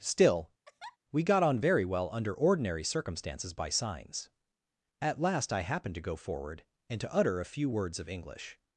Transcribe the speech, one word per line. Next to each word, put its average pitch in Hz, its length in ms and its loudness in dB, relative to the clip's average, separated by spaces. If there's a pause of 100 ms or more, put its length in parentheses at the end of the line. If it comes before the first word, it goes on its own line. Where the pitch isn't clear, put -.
Still, 92 460 4 (640)
we 151 100 2
got 190 200 4
on 139 180 4
very 139 260 4
well 90 260 0
under 107 220 -2
ordinary 117 500 2
circumstances 87 680 -6
by 80 160 -6
signs. - 640 -6 (680)
At 151 220 -2
last 175 320 0
I 98 80 2
happened 98 320 -4
to 82 160 -6
go 82 60 -2
forward 78 500 -8 (240)
and 113 100 -6
to - 140 -6
utter 143 260 2
a 87 60 -4
few 143 240 -4
words 101 320 -2
of 87 80 -8
English. - 500 -12 (180)